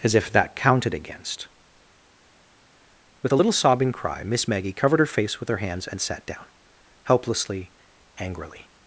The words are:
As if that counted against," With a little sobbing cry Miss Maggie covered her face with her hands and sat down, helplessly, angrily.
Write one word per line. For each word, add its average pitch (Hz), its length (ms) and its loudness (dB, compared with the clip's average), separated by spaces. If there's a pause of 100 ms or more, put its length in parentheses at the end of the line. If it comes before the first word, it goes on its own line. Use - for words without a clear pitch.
As 113 120 2
if 107 160 2
that 104 240 4
counted 120 380 2
against," - 540 -12 (1700)
With 135 120 2
a 139 60 4
little 185 180 4
sobbing 131 400 2
cry 76 320 -8
Miss 117 260 -2
Maggie 98 260 -2
covered 147 260 2
her 151 60 6
face - 340 -2
with - 100 -8
her 110 80 -2
hands 92 300 -6
and 95 120 -8
sat - 280 -6
down, - 180 -12 (600)
helplessly, 107 680 0 (480)
angrily. 82 480 -10 (180)